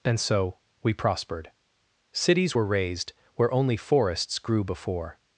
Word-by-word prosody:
And 120 -3 +2
so 95 -4 +1 0.3
we 115 - +3
prospered. 95 -8 -3 0.6
Cities 175 -6 +3
were 115 -2 +3
raised 90 -3 -1 0.2
where 120 +1 +2
only 130 -3 +3
forests 85 - +1
grew 110 -3 0
before. 90 -3 -6
105 Hz, 135 wpm, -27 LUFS, 95-120 Hz, 0.6 s, we